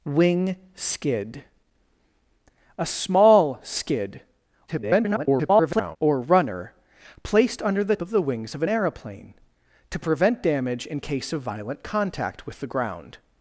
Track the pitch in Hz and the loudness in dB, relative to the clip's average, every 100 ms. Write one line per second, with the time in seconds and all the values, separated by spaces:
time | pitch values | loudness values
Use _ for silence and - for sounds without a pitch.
0 | 151 143 175 175 185 185 - - - - | 0 2 4 2 -2 -4 -14 -12 -10 -4
1 | 147 113 107 139 - _ _ _ _ _ | -2 -2 -4 -12 -20 _ _ _ _ _
2 | _ _ _ _ _ _ _ - 165 - | _ _ _ _ _ _ _ -8 -6 -6
3 | - 185 214 214 151 123 - - - 131 | 0 6 8 8 6 -4 -10 -10 -2 -2
4 | 98 110 _ _ _ _ _ 156 104 190 | -2 -10 _ _ _ _ _ -6 0 2
5 | 214 214 147 135 139 208 160 220 90 78 | 2 -2 0 0 4 4 4 0 -2 0
6 | 156 139 123 185 135 92 90 _ _ _ | 0 0 4 2 2 -4 -8 _ _ _
7 | - - - 208 247 - 214 196 202 208 | -20 -20 2 2 2 0 -2 -2 0 -2
8 | 175 214 143 117 110 143 165 226 185 - | 0 0 0 -4 -6 -4 -2 0 -2 -4
9 | 110 98 98 - _ _ _ _ _ 151 | -14 -14 -18 -20 _ _ _ _ _ -6
10 | 165 147 196 247 165 143 127 123 - 147 | -2 2 2 2 0 0 -2 -4 -6 -8
11 | - 139 - 156 123 107 104 143 - 214 | -4 -6 -4 -6 -6 -8 -8 -10 -6 -4
12 | 196 - 98 - - - 127 131 113 85 | -4 -4 -6 -6 -16 -10 -6 -4 -4 -6
13 | 73 - _ _ | -14 -20 _ _